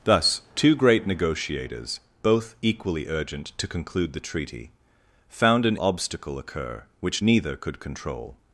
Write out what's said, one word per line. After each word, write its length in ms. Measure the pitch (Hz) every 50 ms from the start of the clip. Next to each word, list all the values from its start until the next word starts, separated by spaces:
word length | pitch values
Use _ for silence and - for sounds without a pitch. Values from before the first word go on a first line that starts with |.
| _
Thus 380 | 107 104 85 80 - - - - _ _
two 200 | - - 147 156
great 300 | 131 131 123 113 110 -
negotiators, 920 | 98 92 78 87 80 78 - - - 73 67 64 62 60 58 58 - - - _ _ _ _ -
both 320 | 110 113 113 113 - - _ -
equally 440 | 113 110 - - 98 82 78 -
urgent 440 | - 80 78 76 - - 71 71 - - -
to 80 | -
conclude 460 | - - 87 80 - - 92 87 78 69
the 60 | 80
treaty, 520 | - - - 82 71 - - 57 58 - _ _ _ _ _ _ _ _ _ _ _ _
found 340 | - - 120 113 117 120 117
an 140 | 113 107 -
obstacle 580 | 87 98 92 82 - - - - - 78 69
occur, 460 | 65 65 - - 76 67 60 58 55 - _ _ _
which 240 | - 90 - -
neither 340 | 104 110 117 110 - 78 67
could 220 | 65 - 80 71
control. 600 | - - 73 67 - - 76 67 60 58 57 64 _ _ _